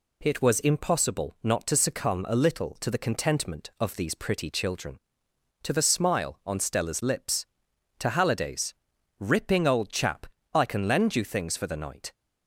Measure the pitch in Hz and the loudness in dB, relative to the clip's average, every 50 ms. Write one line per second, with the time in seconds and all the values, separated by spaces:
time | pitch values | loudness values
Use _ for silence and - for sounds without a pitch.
0 | _ _ _ _ - 151 139 - 131 123 110 - - 147 151 - - - 175 156 | _ _ _ _ -2 -2 0 4 4 4 4 6 4 2 2 2 2 0 2 2
1 | - - 98 - 76 71 - _ - 113 113 - - - 151 143 - 165 - - | 2 0 0 -2 -4 -4 -6 _ 0 0 0 0 2 0 2 2 2 0 -2 -2
2 | - 123 95 92 95 - 113 120 143 165 - - 92 - - - - 123 110 - | 0 0 0 0 -2 0 2 4 4 2 2 0 -6 -6 -6 -6 -4 -4 -4 -2
3 | - 113 110 - - 156 151 147 - - 80 76 - - _ _ 113 101 - - | -2 -2 -4 0 0 0 0 0 0 -4 -8 -10 -12 -18 _ _ -2 -2 -2 -4
4 | 90 78 - _ - - 104 - - 76 - - - 95 92 - - 71 65 - | -4 -4 -4 _ -2 -4 -2 -2 -4 -6 -4 -2 -2 -2 -4 -4 -10 -12 -12 -14
5 | _ _ _ _ _ _ _ _ _ _ _ _ - - 147 160 151 - - - | _ _ _ _ _ _ _ _ _ _ _ _ -6 -2 0 2 4 2 4 4
6 | 175 180 170 123 82 69 - _ _ 95 98 95 - - - 101 85 82 80 - | 4 2 2 2 0 -4 -8 _ _ -4 -4 -2 -2 0 0 0 0 0 -4 -2
7 | 117 127 123 92 _ - - - - _ _ _ _ _ _ _ _ _ _ _ | -2 -2 -2 -2 _ -4 -4 -4 -4 _ _ _ _ _ _ _ _ _ _ _
8 | - 120 113 165 185 170 120 90 82 71 64 - - - - _ _ _ _ _ | -4 -2 0 2 2 2 2 0 -2 -6 -4 -6 -6 -8 -8 _ _ _ _ _
9 | _ _ _ _ 98 101 151 220 - - 190 185 170 147 131 120 104 - - - | _ _ _ _ 0 0 0 0 2 2 2 2 4 4 2 2 0 -2 -4 -2
10 | - 104 73 - - - _ _ _ _ - 160 135 - - 104 98 101 123 170 | 0 -2 -2 -4 -14 -20 _ _ _ _ 2 2 2 2 0 0 2 2 2 4
11 | 220 220 - 120 101 - - 107 85 82 - - 98 82 82 76 78 71 - - | 2 2 2 0 -2 0 -2 -4 -2 -2 -4 -4 -4 -4 -4 -6 -6 -8 -10 -12
12 | - - _ _ _ _ _ _ _ | -16 -18 _ _ _ _ _ _ _